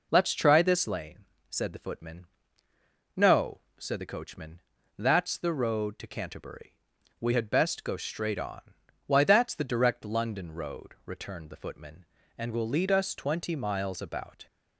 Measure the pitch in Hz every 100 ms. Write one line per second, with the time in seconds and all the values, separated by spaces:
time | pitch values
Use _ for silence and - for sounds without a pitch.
0 | _ 170 - - 151 151 175 180 - 92
1 | 78 90 - _ _ - 104 85 92 87
2 | 82 85 90 _ _ _ _ _ _ _
3 | _ - 196 139 67 - _ _ - -
4 | 92 90 78 - 80 82 _ _ _ -
5 | 113 160 - - 175 151 117 110 107 104
6 | 107 - 87 80 67 - - _ _ _
7 | _ _ 117 123 110 131 170 - - 92
8 | - - 107 92 65 55 - - _ _
9 | - 139 143 208 247 - 135 120 123 -
10 | 107 113 117 98 87 80 73 65 - -
11 | - 92 - 92 78 - 90 67 76 82
12 | - _ _ - 117 113 113 143 190 196
13 | - - 143 170 - 156 107 98 98 92
14 | 92 71 - - - _ _